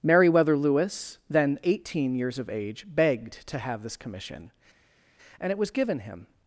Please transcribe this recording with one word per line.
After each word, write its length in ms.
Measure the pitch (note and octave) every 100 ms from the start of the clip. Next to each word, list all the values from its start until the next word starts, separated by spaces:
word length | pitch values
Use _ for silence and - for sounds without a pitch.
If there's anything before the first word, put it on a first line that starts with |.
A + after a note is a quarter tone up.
Meriwether 540 | D#3 F3 F3 E3 D#3 D3
Lewis, 600 | D3 C#3+ F#3+ - - - _
then 300 | D3+ C#3+ C#3+
eighteen 540 | F3 G3+ - D#3+ C3
years 240 | B2+ B2 A#2+
of 100 | A2
age, 380 | A2 G#2 A2 G3+
begged 580 | D#3 D#3+ A#2+ A#2 -
to 140 | - C#3
have 240 | B2+ A2+
this 120 | A2
commission, 560 | - A#2+ F#2+ - - - _ _ _ _ _ _ _ - -
and 120 | F3+
it 60 | G3
was 120 | G3+
given 300 | C4 B3 D3
him. 280 | G#2 F#2 G2+ _